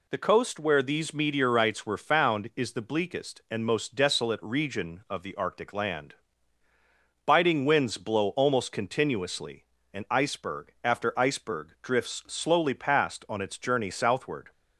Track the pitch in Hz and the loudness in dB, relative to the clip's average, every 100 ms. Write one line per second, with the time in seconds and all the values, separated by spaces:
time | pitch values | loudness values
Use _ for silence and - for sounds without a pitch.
0 | _ 135 - 214 254 - 151 143 131 151 | _ -4 4 4 4 -2 4 4 4 -2
1 | 156 147 151 143 127 117 110 107 - 98 | -4 -2 0 2 4 4 4 0 -6 -6
2 | - 156 135 107 104 - 120 127 104 147 | 2 4 4 2 -4 -6 -6 -6 -4 -4
3 | 175 87 - - _ 113 113 110 - - | -4 -8 -10 -18 _ -4 0 0 -2 0
4 | 143 - 117 107 107 131 151 113 85 85 | 2 2 0 -2 -4 -4 -2 -4 -6 -10
5 | _ 95 95 95 90 - 82 101 104 80 | _ -8 -8 -4 -4 -4 -10 -4 -4 -4
6 | 71 - _ _ _ _ _ _ _ _ | -10 -20 _ _ _ _ _ _ _ _
7 | _ _ - 156 175 160 135 156 123 - | _ _ 4 4 6 2 4 4 2 -4
8 | 92 110 101 135 143 131 - - 98 - | 0 2 2 2 4 2 0 -8 -6 -2
9 | 151 110 87 - 78 71 _ _ _ 98 | 0 0 -4 -8 -12 -14 _ _ _ -14
10 | 110 120 143 - 98 73 73 _ 120 120 | -2 0 0 -4 -8 -8 -12 _ -2 0
11 | 117 - 135 135 - 80 76 _ - 123 | 0 0 0 0 -8 -8 -10 _ -2 -2
12 | - - - - - 170 156 123 - 139 | -2 -12 -10 -8 0 2 2 -2 0 2
13 | 85 - - 110 95 - - 123 98 - | 2 -6 -10 -8 -6 -6 -2 -2 -2 -2
14 | 120 127 - 73 - _ _ | 0 0 -4 -12 -14 _ _